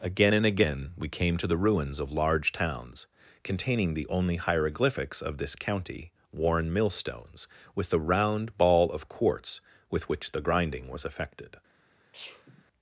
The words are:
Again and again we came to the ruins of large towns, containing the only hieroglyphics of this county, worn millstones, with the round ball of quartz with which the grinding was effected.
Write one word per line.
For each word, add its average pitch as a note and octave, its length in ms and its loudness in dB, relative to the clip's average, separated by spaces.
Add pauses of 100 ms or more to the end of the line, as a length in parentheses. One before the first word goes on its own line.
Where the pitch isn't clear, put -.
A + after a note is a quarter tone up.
Again G2+ 300 4
and G#2+ 140 4
again D#2 500 2
we E2 140 -6
came F2 260 0
to E2 100 -2
the E2+ 120 2
ruins E2 420 0
of C#2 140 -4
large D#2 400 2
towns, B1 520 -6 (380)
containing G2+ 500 0
the D#2 140 -4
only F2+ 300 0
hieroglyphics D#2+ 840 -2
of D#2 180 -6
this - 180 -6
county, - 560 -6 (180)
worn E2 400 2
millstones, F#2 800 -4 (260)
with F#2+ 140 -2
the E2+ 100 2
round G#2 580 0
ball F2 360 6
of - 160 -10
quartz - 500 0 (300)
with - 180 -2
which - 240 -4
the D#2+ 80 -4
grinding D#2 480 0
was C2 160 -10
effected. - 540 -10 (1200)